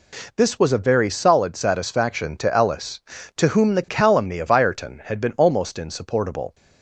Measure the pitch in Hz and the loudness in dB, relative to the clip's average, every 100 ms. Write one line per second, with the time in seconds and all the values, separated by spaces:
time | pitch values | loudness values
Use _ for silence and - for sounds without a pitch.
0 | _ - - - 226 - 165 123 110 127 | _ -18 -12 0 0 2 0 2 2 2
1 | 104 - 180 156 92 - 107 92 87 120 | 0 0 2 2 0 -2 -2 -2 -2 -2
2 | 117 - 80 - 110 107 113 71 - - | -2 -4 -8 -4 0 2 2 -2 -10 -14
3 | _ - - - 156 214 220 190 180 - | _ -20 -16 -2 2 4 2 0 -2 2
4 | 214 180 95 87 82 123 110 85 65 65 | 4 4 0 -6 2 4 4 -2 -12 -16
5 | - 107 120 - 170 120 87 - 82 - | -10 -4 -4 2 2 2 -4 -8 -10 -12
6 | - 113 92 69 60 _ _ _ | -4 -2 -2 -6 -10 _ _ _